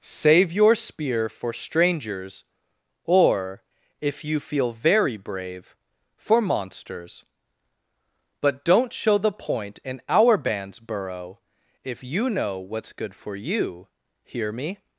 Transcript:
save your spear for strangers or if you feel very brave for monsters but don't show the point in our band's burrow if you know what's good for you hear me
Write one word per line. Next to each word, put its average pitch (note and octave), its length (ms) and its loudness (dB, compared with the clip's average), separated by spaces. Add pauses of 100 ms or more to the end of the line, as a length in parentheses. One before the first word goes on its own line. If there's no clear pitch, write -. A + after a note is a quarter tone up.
save D#3+ 500 4
your G#3 240 4
spear A#2+ 540 -2
for A#2+ 240 -6
strangers A2 880 -2 (600)
or G#2+ 580 2 (380)
if D3 240 -4
you D3+ 140 0
feel C3+ 320 -2
very D3 440 2
brave F#2 600 -8 (420)
for A#3 240 2
monsters F#2+ 840 -6 (1160)
but C3+ 240 0
don't G#3+ 260 4
show G#3 280 2
the G3+ 120 0
point A2 520 -6
in C3 240 -8
our G#3 300 6
band's G2+ 420 -4
burrow F#2+ 600 -6 (440)
if B2 200 -8
you F#3 260 -2
know A2 300 0
what's G#2 340 -8
good G#2 200 -6
for G2+ 220 -8
you G#2 520 -4 (360)
hear G#2+ 280 -4
me C#3+ 280 -6 (180)